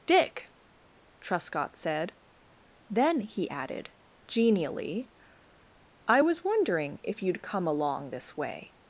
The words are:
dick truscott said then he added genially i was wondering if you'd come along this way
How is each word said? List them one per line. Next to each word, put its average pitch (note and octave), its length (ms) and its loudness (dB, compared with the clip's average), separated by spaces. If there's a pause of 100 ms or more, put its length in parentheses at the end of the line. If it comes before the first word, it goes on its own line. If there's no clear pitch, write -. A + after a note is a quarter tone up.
dick - 420 2 (680)
truscott - 560 -2
said D#3+ 380 -4 (760)
then C4 320 2
he G3 300 -4
added - 400 -8 (380)
genially G#3+ 840 0 (960)
i B3 140 6
was D#4 240 2
wondering A#3 580 0
if - 180 -6
you'd F#3 220 -2
come F#3 240 -2
along C#3+ 460 -2
this B2+ 260 -10
way B2+ 400 -8 (140)